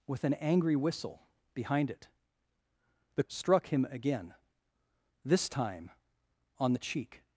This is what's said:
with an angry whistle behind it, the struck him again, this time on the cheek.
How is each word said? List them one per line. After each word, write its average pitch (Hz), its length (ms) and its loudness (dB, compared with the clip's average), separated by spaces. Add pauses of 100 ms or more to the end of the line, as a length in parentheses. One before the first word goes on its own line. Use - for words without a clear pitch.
with 135 160 -2
an 139 120 2
angry 160 400 4
whistle 143 460 -2 (320)
behind 139 360 0
it, - 180 -12 (1080)
the 143 120 0
struck - 400 2
him 135 220 2
again, 120 440 -4 (880)
this 156 240 2
time 92 440 -6 (680)
on 127 160 2
the 123 80 2
cheek. - 440 -8 (140)